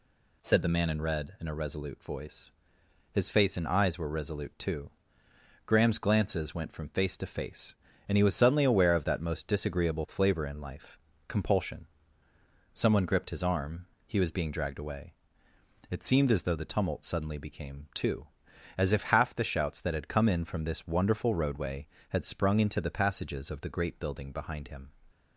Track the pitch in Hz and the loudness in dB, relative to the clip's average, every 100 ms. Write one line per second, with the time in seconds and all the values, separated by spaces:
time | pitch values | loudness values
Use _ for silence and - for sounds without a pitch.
0 | _ _ _ _ - 101 85 85 82 78 | _ _ _ _ 2 2 4 2 0 0
1 | 80 78 76 - 82 76 76 78 71 - | -2 -2 -4 -8 -6 -4 -4 -4 -8 -8
2 | - 71 76 - - _ _ _ _ _ | -8 -8 -6 -10 -12 _ _ _ _ _
3 | _ 104 - 110 98 95 78 95 98 85 | _ -2 2 4 2 2 0 2 2 0
4 | 76 78 76 73 73 _ - 78 71 _ | -4 -4 -4 -6 -8 _ -4 -4 -8 _
5 | _ _ _ _ _ _ - 110 113 110 | _ _ _ _ _ _ 2 4 4 2
6 | 98 107 104 - 78 85 78 - 76 - | 2 2 2 -2 -2 -4 -6 -8 -4 0
7 | 95 - 95 - 67 - - - _ _ | 0 -2 -4 -6 -6 -6 -10 -12 _ _
8 | - 101 101 - 123 147 139 107 87 85 | 0 4 4 6 4 6 4 6 6 4
9 | 76 69 82 82 - 104 101 87 85 78 | 2 -2 -2 -4 -2 0 0 2 0 0
10 | 78 - 98 82 73 73 71 69 - - | -6 0 2 2 -4 -6 -10 -12 -18 -20
11 | _ _ - 104 - 95 - - - _ | _ _ -4 -4 2 0 0 -12 -16 _
12 | _ _ _ _ _ _ _ - 113 107 | _ _ _ _ _ _ _ 0 4 4
13 | 90 92 - 80 90 85 71 85 90 _ | 4 0 0 -2 0 0 -2 -8 -12 _
14 | _ 101 85 87 80 76 71 69 73 69 | _ 0 2 0 -4 -2 -6 -6 -8 -8
15 | 78 _ _ _ _ _ _ _ - 87 | -12 _ _ _ _ _ _ _ -8 -2
16 | - 131 139 101 - 82 78 - 95 73 | 2 4 4 2 2 -2 -2 -2 0 -2
17 | - 85 78 76 73 - 71 69 73 - | -2 -2 -4 -6 -8 -10 -12 -10 -12 -4
18 | 117 78 - _ _ - - - 95 104 | -4 -4 -10 _ _ -20 -12 -2 2 2
19 | - 110 123 - 113 - 73 - 90 80 | 4 2 2 -2 -2 0 -2 -2 -4 -4
20 | 78 110 113 87 82 82 80 80 - 85 | 0 2 4 2 0 -4 -2 -4 -2 2
21 | 98 110 123 92 76 69 69 69 - - | 2 2 0 0 -2 -2 -6 -6 -12 -20
22 | _ 92 - - 98 104 107 - 82 - | _ -2 -2 0 2 4 2 0 -2 0
23 | 101 - 76 71 69 76 85 90 85 - | 0 0 -6 -6 -6 -8 -6 -4 -4 -4
24 | 76 69 67 71 73 78 69 69 65 _ | -8 -6 -8 -10 -8 -10 -10 -14 -14 _
25 | - _ _ | -20 _ _